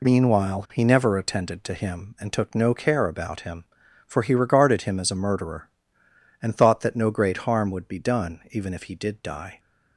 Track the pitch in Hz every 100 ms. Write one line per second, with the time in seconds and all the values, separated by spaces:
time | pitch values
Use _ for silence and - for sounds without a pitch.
0 | 131 127 127 104 95 95 - - 117 127
1 | 120 98 - 101 90 87 - 92 101 87
2 | 98 - 104 - 107 117 117 123 - 147
3 | 92 80 85 82 92 85 - _ _ _
4 | _ 139 117 123 123 139 143 107 - 95
5 | 90 95 98 98 82 78 - _ _ _
6 | _ _ _ _ 117 - 113 110 113 113
7 | 110 107 101 92 - 113 101 92 90 92
8 | - 123 85 80 - 113 95 87 - 87
9 | 107 104 - 73 90 - _ _ _